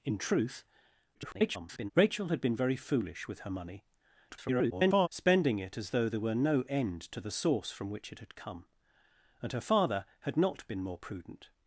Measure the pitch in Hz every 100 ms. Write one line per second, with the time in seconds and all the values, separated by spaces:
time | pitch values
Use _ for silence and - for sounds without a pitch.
0 | - 101 - 185 120 - _ _ _ _
1 | _ _ - 196 214 - 85 - 104 -
2 | 208 - 180 165 127 113 131 131 - 135
3 | 92 82 - - 101 95 87 98 _ _
4 | _ _ _ - - 127 120 - 196 196
5 | 175 - 180 185 147 104 95 - 104 123
6 | 113 110 110 113 147 143 127 139 113 85
7 | - - 101 - 170 120 - - 101 104
8 | - - - - - 87 - _ _ _
9 | _ _ _ _ 120 123 - 214 165 101
10 | - _ - 147 185 156 - 98 95 87
11 | - 98 - - - _